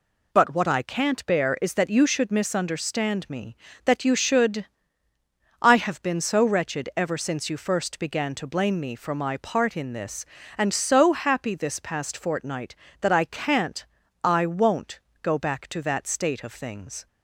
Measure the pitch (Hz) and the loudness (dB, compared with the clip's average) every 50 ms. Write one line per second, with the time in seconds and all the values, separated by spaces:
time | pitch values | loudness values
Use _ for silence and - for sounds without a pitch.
0 | _ _ _ _ _ _ _ 190 - - 143 170 180 175 143 131 127 - - 233 | _ _ _ _ _ _ _ 4 4 4 2 -2 0 2 0 0 -2 -4 -4 -2
1 | 269 285 269 - - - 180 151 135 131 135 - - 180 - - 185 - 208 240 | 0 0 0 -2 0 0 2 2 2 0 0 0 -2 -2 0 0 0 2 4 4
2 | 294 277 - - 254 - 208 208 208 - - 196 180 170 165 156 - - - 233 | 4 4 2 0 0 0 0 0 0 0 -2 -2 -2 -2 -4 -4 -6 -4 -4 -2
3 | 220 214 208 196 170 - 143 123 - 113 117 _ - - - - _ - 247 - | -2 0 -2 -4 -4 -6 -10 -10 -10 -12 -16 _ -20 -20 -20 -4 _ 2 2 4
4 | - 262 254 - - - 269 254 233 226 208 214 190 _ _ _ _ _ _ _ | 4 2 2 2 2 2 4 4 4 2 0 -4 -10 _ _ _ _ _ _ _
5 | _ _ _ _ _ _ _ _ _ _ _ _ - 233 240 226 - 208 170 - | _ _ _ _ _ _ _ _ _ _ _ _ 6 6 6 6 4 -2 -8 -4
6 | - 180 170 170 165 - - 214 233 226 208 185 160 - - 147 127 - - - | -4 -2 -2 -2 -2 2 2 4 4 4 2 0 0 0 -6 -6 -8 -4 -2 -2
7 | 180 156 170 151 - - 165 151 - - 156 147 - - 185 170 - - - _ | -2 -2 -2 -4 -2 -4 -4 -4 -4 -6 -6 -6 -2 0 0 0 0 -4 -8 _
8 | 170 151 - 156 147 139 139 - 156 135 143 180 196 202 196 175 147 127 120 - | -8 -4 -2 -2 -2 -2 -4 -8 -8 -4 -2 0 0 0 0 -2 -4 -6 -8 -10
9 | - - 147 147 143 135 135 135 - - - 226 233 226 - 170 139 127 120 117 | -6 -6 -4 -2 -2 -4 -4 -6 -8 -2 0 0 0 0 -2 -6 -6 -6 -6 -8
10 | 101 98 - - - _ - - - - - - 214 202 - - - - 262 262 | -8 -8 -10 -12 -14 _ -18 -20 -20 -14 -2 0 0 0 0 -2 2 4 6 6
11 | 302 349 311 - - 285 269 - - 226 196 156 160 147 - - - - 165 151 | 6 6 4 2 0 0 0 0 -2 -6 -4 -2 -4 -4 -4 -6 -8 -6 -6 -6
12 | 143 - - - - 175 156 135 - 143 139 127 120 - - _ - - _ _ | -6 -6 -10 -6 -4 -4 -4 -2 -4 -6 -6 -6 -8 -12 -14 _ -20 -20 _ _
13 | - 196 185 165 165 _ - - - - 294 247 180 - - - - _ _ _ | 0 2 4 4 2 _ -6 -8 -2 0 0 2 0 -2 -6 -12 -18 _ _ _
14 | _ _ _ _ - 175 170 170 170 170 170 180 220 226 190 127 - - - - | _ _ _ _ 0 2 2 2 2 0 0 2 2 2 2 0 -4 -10 -18 -20
15 | _ _ _ _ - 180 156 147 - 151 139 135 - - - 175 143 151 139 123 | _ _ _ _ -2 0 0 0 0 -4 -4 -4 -8 -10 -10 -6 -4 -2 -4 -4
16 | _ - - - 185 160 135 - - 117 - - 139 123 104 104 95 139 - - | _ -6 -6 -2 -2 -4 -4 -4 -10 -14 -12 -10 -10 -10 -10 -12 -14 -14 -14 -16
17 | - _ _ _ | -16 _ _ _